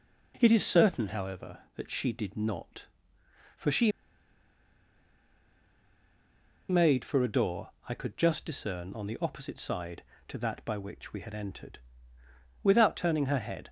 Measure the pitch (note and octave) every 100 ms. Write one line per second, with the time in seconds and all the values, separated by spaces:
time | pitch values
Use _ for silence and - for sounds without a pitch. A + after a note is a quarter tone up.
0 | _ _ _ - A#3 A3 - F3 F#3+ -
1 | G2+ G#2 F#2+ F#2+ F#2 - _ - - -
2 | B2+ G#2 G2+ G#2 G#2+ F2 - - - _
3 | _ _ _ _ - _ D3+ - A3+ -
4 | _ _ _ _ _ _ _ _ _ _
5 | _ _ _ _ _ _ _ _ _ _
6 | _ _ _ _ _ _ - F3+ E3 C3
7 | - C3+ B2 B2 G2 F2+ - _ - A#2+
8 | A2+ - E3 D3+ - C#3 G#2 F2+ F2 -
9 | G2+ A2+ E3 - - - - G2 F2 E2+
10 | - - - A2 A2+ A2 - G#2+ G2 -
11 | - G2+ G#2 G#2 G#2 - - - - -
12 | - - - - - _ G3 G3+ G3+ -
13 | F3 D#3 C3+ C#3 G#2+ F2 -